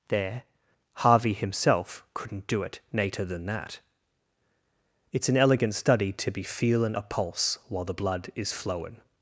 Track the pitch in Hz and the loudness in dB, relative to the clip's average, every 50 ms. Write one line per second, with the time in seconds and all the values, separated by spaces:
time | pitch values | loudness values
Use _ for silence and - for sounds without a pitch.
0 | _ - 113 104 95 95 110 123 - _ _ _ _ _ _ _ _ _ _ - | _ -2 -2 -2 -2 -4 -8 -10 -12 _ _ _ _ _ _ _ _ _ _ 2
1 | - 120 120 113 117 113 101 - - 98 98 - - 143 113 87 90 - - - | 6 6 6 8 6 2 0 0 -4 -4 -4 0 2 2 2 2 0 -6 -14 -18
2 | _ _ _ - - - 104 98 - - 117 104 92 - - - _ _ - 110 | _ _ _ -12 -10 -8 -10 -10 -4 -2 -2 -2 -2 -4 -10 -16 _ _ -2 -2
3 | 101 98 - - 98 90 90 85 85 98 107 107 - - - - _ _ _ _ | -2 -2 -2 -4 -6 -6 -6 -6 -6 -6 -6 -6 -8 -10 -16 -18 _ _ _ _
4 | _ _ _ _ _ _ _ _ _ _ _ _ _ _ _ _ _ _ _ _ | _ _ _ _ _ _ _ _ _ _ _ _ _ _ _ _ _ _ _ _
5 | _ _ - 143 - - 127 131 135 135 135 120 120 107 101 - - - 127 107 | _ _ -4 -2 2 2 4 6 6 6 6 4 4 0 0 0 4 4 4 4
6 | 101 95 95 - - - 98 98 95 - - - 123 117 117 117 117 110 110 110 | 4 -2 -2 -4 -6 -6 -4 -6 -8 -8 -4 0 2 2 4 2 2 0 -2 -4
7 | 104 - - - 98 85 - - - - - - _ - 101 90 90 85 90 - | -6 -4 -2 -2 -2 -2 -2 -4 -4 -4 -4 -6 _ -8 -6 -6 -4 -6 -4 -2
8 | 101 98 92 90 90 - _ - 104 - - - - 104 90 87 82 82 113 - | -2 -2 -2 -2 -6 -8 _ -6 -6 -6 -8 -6 -6 -6 -4 -4 -6 -10 -12 -18
9 | _ _ _ _ | _ _ _ _